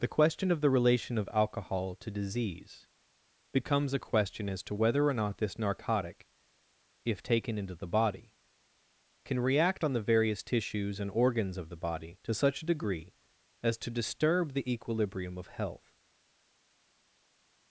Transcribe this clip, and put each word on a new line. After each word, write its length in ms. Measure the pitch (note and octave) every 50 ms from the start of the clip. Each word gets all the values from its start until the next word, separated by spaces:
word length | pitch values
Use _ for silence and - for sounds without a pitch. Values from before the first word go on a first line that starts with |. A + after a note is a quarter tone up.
The 200 | - - - -
question 280 | D3+ D#3+ - - F#3+ F#3
of 120 | F3 D3+
the 100 | C#3+ C#3+
relation 480 | C3 B2+ A#2+ B2 B2 A#2+ - - B2 A2+
of 100 | G2+ -
alcohol 640 | - G#2+ G#2+ - - A2 F#2+ - G2 F#2 F#2 F#2+ F2+
to 120 | _ - G#2+
disease 800 | G2+ G2+ G2+ G2 G#2 A#2+ A#2+ G2+ E2 F2 - - - - - _ _ _ _ _ _ _ _ _ _ _ _ _
becomes 420 | - C3+ - - C#3+ C#3+ D3 C3+ C3+
a 60 | C3
question 500 | - - - A2 G#2 - - - G#2 G2
as 140 | F#2+ F#2 -
to 100 | - G#2
whether 340 | G2+ A2 A#2 A#2+ C#3+ D3
or 60 | D3 C3+
not 240 | A#2 G#2+ G#2 G2+
this 220 | - A2 G2+ - -
narcotic 680 | A2 G2+ G2 - - - A2+ G2+ F2 F2 - _ - _ _ _ _ _ _ _ _ _ _ _ _ _ _ _ _
if 160 | A#2 G#2 -
taken 380 | - - A#2+ A#2 - - A2 G#2+
into 160 | G2 F2+ F2+
the 100 | - G2
body 480 | F2 F#2 G#2+ A2+ G#2+ F2+ - - - _ _ _ _ _ _ _ _ _ _ _ _ _ _ _ _ _ _ _
can 140 | - B2+ B2+
react 460 | A#2+ C3 C3+ C#3+ E3 F#3 F#3 - -
on 80 | D3
the 80 | C3 A#2
various 420 | G#2+ A#2 A2+ A2+ A2 A2 G#2+ -
tissues 580 | - - B2+ A#2 - - - G#2+ G2+ G2+ G2 F#2+
and 100 | G2+ G2+
organs 480 | - A#2 B2 B2+ A#2+ A#2 G#2 F#2+ F2 F#2
of 100 | E2 D#2+
the 80 | F2
body 420 | D#2+ - E2+ E2 D#2+ E2 E2+ E2+ _
to 100 | - -
such 300 | A2 - - C#3 - -
a 40 | D#3
degree 460 | D#3+ E3+ D3 A2+ G#2 F#2 D#2+ D#2 - _ _ _ _ _ _ _ _ _ _
as 140 | - A#2 A2+
to 200 | - - B2+ A#2
disturb 580 | A#2 G#2+ - - _ D#3 D#3 E3+ F3+ F3 D3 C3
the 180 | C#3 - B2+
equilibrium 640 | B2 A2+ - - A2+ A2 G#2+ G2 F#2+ G2 F2+ F2+ F2+
of 120 | F2+ F2 -
health. 460 | - - G#2+ F2+ - - _ _ _ _ _ _ _ _ _ _ _ _ _ _ _ _ _ _ _ _ _ _ _ _ _ _ _ _ _ _ _ _ _ _ _ _ _ _